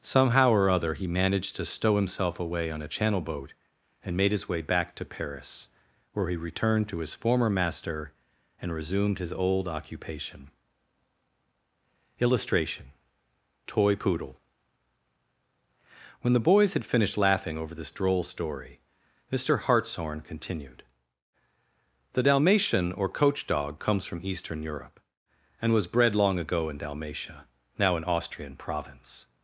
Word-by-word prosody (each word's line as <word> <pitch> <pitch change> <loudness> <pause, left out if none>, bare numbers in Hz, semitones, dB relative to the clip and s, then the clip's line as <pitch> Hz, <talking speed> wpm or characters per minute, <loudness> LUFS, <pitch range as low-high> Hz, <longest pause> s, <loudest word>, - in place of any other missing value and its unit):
Somehow 130 0 +6
or 100 -4 +5
other 85 -4 +1
he 95 - -5
managed 95 +2 +1
to - - -3
stow 110 -2 +2
himself 95 -3 -1
away 85 -1 -2
on 75 -1 -6
a 75 - -7
Channel 105 +2 0
boat 75 -4 -7 0.5
and 90 - -4
made 100 +1 +4
his 105 -3 -2
way 85 -2 -1
back 85 +2 0
to - - -7
Paris, 70 -2 -7 0.5
where 100 -4 -1
he 90 - -1
returned 105 +6 0
to 85 - -5
his 80 -1 -4
former 120 0 +2
master 85 -5 -2 0.5
and 85 - -4
resumed 95 +6 -1
his 90 -2 -5
old 95 0 0
occupation." 75 -3 -8 1.7
Illustration: 120 - +1 0.7
Toy 100 -1 +3
Poodle 90 -10 -2 1.8
When 125 0 +3
the 125 - +5
boys 195 - +6
had - - -1
finished 105 -4 +2
laughing 95 -5 +2
over 80 +1 -6
this 80 -4 -8
droll 95 -2 +1
story, 85 -2 -7 0.5
Mister - - +2
Hartshorn 75 -2 0
continued: 75 -3 -9 1.3
"The 125 - +3
Dalmatian 140 - +5
or 95 0 -1
coach 145 -1 +2
dog 75 +1 -2
comes 100 -3 0
from 85 - -7
eastern 85 -5 -4
Europe, 75 -2 -9 0.6
and 115 0 +2
was 105 -5 +3
bred 120 0 +4
long 100 -3 +3
ago 80 -1 -1
in 75 - -8
Dalmatia, 75 +1 -7 0.3
now 95 -4 +4
an 80 - -7
Austrian 85 -5 -3
province. - - -8
90 Hz, 140 wpm, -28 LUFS, 80-105 Hz, 1.8 s, Somehow